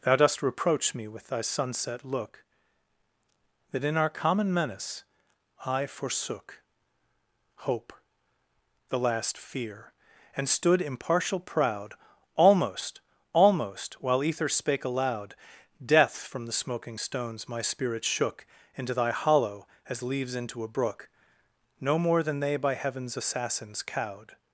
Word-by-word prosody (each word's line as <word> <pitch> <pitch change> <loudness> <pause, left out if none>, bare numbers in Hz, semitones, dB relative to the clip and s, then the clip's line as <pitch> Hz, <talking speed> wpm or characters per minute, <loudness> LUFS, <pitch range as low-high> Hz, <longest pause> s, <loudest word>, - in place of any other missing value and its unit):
Thou 130 - +6
dost 150 +1 +5
reproach 145 +3 +2
me 115 -4 -8
with 110 +1 -14
thy - - -3
sunset 125 +1 -2
look, 130 -5 -6 1.3
That 135 - -3
in 150 +2 +1
our 155 0 +4
common 185 +6 +1
menace, 170 -3 -2 0.6
I 130 +2 0
forsook 140 - -5 0.9
Hope, - - -4 1.0
the 130 - 0
last 120 -2 0
fear, 115 -5 -9 0.4
and 135 -1 -1
stood 180 +3 +5
impartial 170 +6 0
proud: 115 - -1 0.4
Almost, 185 +3 +5 0.3
almost, 165 - +4
while 130 0 +2
ether 160 0 0
spake 140 -2 +1
aloud, 125 -5 -2 0.5
Death 150 -1 +7
from 130 -3 -8
the 115 - -7
smoking 120 -2 -3
stones 115 0 -5
my 115 -1 -5
spirit 115 0 -1
shook - - 0 0.3
Into 125 -1 -4
thy 120 -1 +1
hollow 110 -11 +2 0.2
as 125 -1 -5
leaves 130 0 -3
into 120 -1 -6
a 110 - -6
brook, 110 - -3 0.7
No 145 +4 +2
more 170 -1 +3
than 150 -2 -2
they 145 0 +1
by 140 -2 +1
heaven's 130 -3 -5
assassins 115 -4 -2
cowed. - - -6
130 Hz, 130 wpm, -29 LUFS, 120-150 Hz, 1.3 s, Death